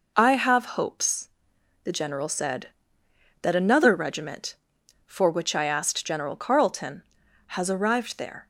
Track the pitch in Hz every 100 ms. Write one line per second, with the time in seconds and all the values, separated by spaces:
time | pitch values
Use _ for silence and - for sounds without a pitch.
0 | _ - 233 269 247 247 247 - - _
1 | - - - _ _ _ _ _ - 180
2 | 147 139 151 - 147 131 - _ _ _
3 | _ _ _ _ 175 175 190 277 302 170
4 | 151 - 151 - - - _ _ _ _
5 | _ - 185 165 165 156 147 147 151 -
6 | - 156 147 - - 277 208 - 139 147
7 | _ _ _ _ _ - 180 190 208 240
8 | 226 - 127 -